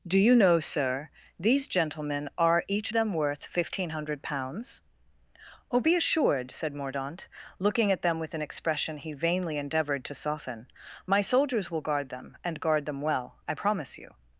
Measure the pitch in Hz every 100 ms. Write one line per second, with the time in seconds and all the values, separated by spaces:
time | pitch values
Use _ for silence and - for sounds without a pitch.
0 | 170 190 208 247 190 170 - 156 135 131
1 | 156 - - - 185 277 269 185 160 156
2 | 147 143 147 - 170 170 - 202 208 226
3 | 220 170 147 143 - 175 170 - 170 156
4 | 151 147 - 143 131 165 240 - _ _
5 | _ _ _ - - - _ 247 302 349
6 | - 330 240 139 127 - 156 143 139 135
7 | 135 170 - - - - 190 220 208 185
8 | 180 160 160 160 151 - 165 151 - 151
9 | 160 143 170 180 175 147 143 160 147 139
10 | - 143 151 151 - 113 123 - - -
11 | - 202 196 254 285 247 170 160 147 147
12 | 135 127 131 131 175 165 160 151 147 139
13 | 147 139 123 - - 151 202 202 135 -
14 | - - _